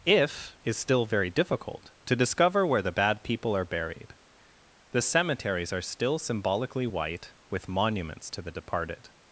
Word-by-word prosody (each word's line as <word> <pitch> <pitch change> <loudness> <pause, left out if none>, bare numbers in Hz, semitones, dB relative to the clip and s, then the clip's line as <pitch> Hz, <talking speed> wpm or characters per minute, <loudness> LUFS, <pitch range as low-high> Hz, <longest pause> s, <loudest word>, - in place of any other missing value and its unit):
If - - +4
is 115 - -1
still 125 -3 +3
very 105 -5 +1
difficult 90 - -2
to 125 - +3
discover 175 +10 +4
where - - +3
the 95 -1 -2
bad 100 +4 +3
people 115 -1 -2
are 95 -1 0
buried. 80 -1 -6 0.8
The 120 - +2
cemeteries 125 - +1
are 90 - -2
still 125 - -1
symbolically 120 -1 -1
white 85 -6 -5 0.2
with - - -5
monuments 95 -5 -2
to - - -7
the - - -10
departed. - - -6
110 Hz, 155 wpm, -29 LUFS, 95-125 Hz, 0.8 s, If